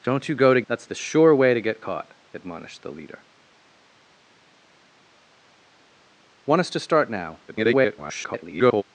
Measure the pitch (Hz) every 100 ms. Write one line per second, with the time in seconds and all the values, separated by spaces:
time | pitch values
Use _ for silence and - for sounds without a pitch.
0 | - 135 - 135 131 127 - 117 - -
1 | - 156 160 143 131 120 110 110 - 82
2 | - _ _ 85 90 82 - - - 76
3 | 76 - _ _ _ _ _ _ _ _
4 | _ _ _ _ _ _ _ _ _ _
5 | _ _ _ _ _ _ _ _ _ _
6 | _ _ _ _ - 165 170 165 - 156
7 | 123 104 82 80 - - 110 135 113 -
8 | 73 - - - 85 78 123 110 -